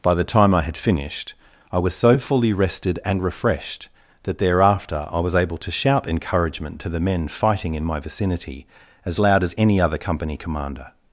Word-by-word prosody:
By 90 - +3
the 90 0 +1
time 100 0 +5
I 85 - +4
had - - -6
finished 70 +1 -2 0.4
I 90 - 0
was 90 0 0
so 120 +6 +6
fully 125 -4 +1
rested 95 -2 -1
and 95 -2 -1
refreshed 90 - -3 0.4
that - - -5
thereafter 90 -4 +2
I 85 - -2
was 90 +1 -1
able 90 -2 +1
to 90 - -7
shout 135 +9 +2
encouragement 80 0 -3
to - - -6
the 85 0 -4
men 90 -2 -1
fighting 95 0 -1
in 75 +1 -5
my 80 -2 -3
vicinity 85 -4 -5 0.4
as 85 - -3
loud 100 -2 +5
as 85 -1 0
any 105 -3 +4
other 80 -3 +2
company 80 -5 -5
commander. 70 -5 -8
90 Hz, 190 wpm, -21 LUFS, 80-100 Hz, 0.4 s, so